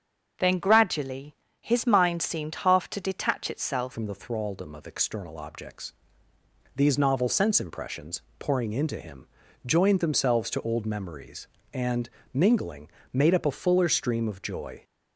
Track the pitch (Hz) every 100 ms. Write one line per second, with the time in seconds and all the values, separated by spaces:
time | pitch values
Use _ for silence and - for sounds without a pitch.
0 | _ _ _ _ 180 180 185 220 220 -
1 | 135 131 147 _ _ _ - 233 - 202
2 | 175 170 - 160 151 - 185 185 - -
3 | 190 185 - - - - - 131 127 -
4 | 107 98 - 113 107 95 82 76 82 -
5 | - 107 87 80 76 - 71 - - _
6 | _ _ _ _ _ _ _ - 143 139
7 | 143 131 123 - 214 - 92 - 62 -
8 | 76 - _ _ - 131 113 113 151 98
9 | 82 67 - _ - _ 123 160 196 196
10 | 156 147 131 120 104 - 113 113 107 107
11 | 92 76 65 - - _ _ 131 123 120
12 | 117 - _ 131 190 226 90 73 76 _
13 | - 127 151 180 151 - 180 180 175 -
14 | - 117 113 95 - 90 71 64 _ _
15 | _